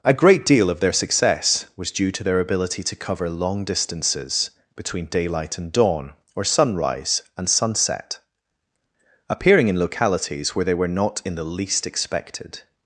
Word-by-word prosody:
A 130 +1 +5
great 180 +6 +6
deal 140 -11 +6
of 85 - -6
their - - +1
success - - +2
was - - -5
due 95 -1 -1
to 100 - -7
their 95 -2 +1
ability 90 0 -2
to - - -3
cover 90 -1 -5
long 90 +4 -4
distances 85 -4 -1 0.3
between 85 - -7
daylight 80 0 -4
and 85 -2 -10
dawn 70 -3 +1 0.2
or - - -5
sunrise - - +1 0.2
and 90 0 -7
sunset, 110 +3 +1 1.1
appearing 190 - +5
in 95 -3 0
localities 75 -4 -1
where 90 - -1
they 90 - +1
were 90 +1 -1
not 100 +4 -2
in 95 -2 -6
the 85 - -6
least 95 +4 -2
expected. - - -6
90 Hz, 160 wpm, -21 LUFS, 85-100 Hz, 1.1 s, great